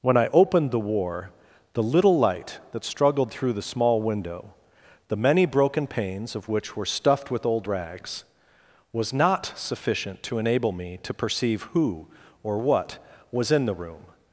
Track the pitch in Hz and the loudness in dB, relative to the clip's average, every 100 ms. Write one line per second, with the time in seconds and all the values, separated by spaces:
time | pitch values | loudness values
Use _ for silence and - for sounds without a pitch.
0 | 127 123 117 156 196 180 143 117 104 107 | 6 4 6 6 6 4 2 0 0 -2
1 | 90 87 95 - _ _ _ - 110 156 | -2 -4 -10 -20 _ _ _ -2 2 4
2 | 196 170 110 90 - - - 117 - - | 6 6 4 2 -10 -18 -10 -10 -8 2
3 | 143 139 120 - 127 104 - 123 120 113 | 4 4 -2 -2 -2 -2 -6 0 2 2
4 | 110 104 85 87 101 - _ _ - _ | 0 -2 -4 -10 -14 -20 _ _ -20 _
5 | _ 104 127 170 170 135 139 151 143 - | _ 0 4 4 4 4 2 0 -4 -4
6 | 98 95 117 107 104 107 - - 98 - | -4 -6 -8 -10 -2 -4 -2 -8 -6 0
7 | 143 139 - 120 120 113 98 98 85 90 | 2 2 -2 -4 -2 -2 -2 -6 -6 -12
8 | - - _ _ _ _ _ _ _ 117 | -14 -14 _ _ _ _ _ _ _ -4
9 | 110 131 170 185 - - - 117 - 107 | -4 2 2 2 -4 -10 -8 -4 -2 -2
10 | 101 95 - 117 113 123 117 90 90 90 | -4 -10 -6 -2 0 0 0 -4 -10 -12
11 | - - 110 - 123 107 - 170 143 82 | -12 -6 -4 -2 -2 -2 -2 0 0 -2
12 | 76 - - _ 107 104 131 113 - - | -14 -20 -20 _ -4 -2 2 2 0 -14
13 | - - _ 120 117 151 120 87 85 80 | -20 -20 _ -4 0 2 0 -4 -8 -14
14 | - _ _ | -20 _ _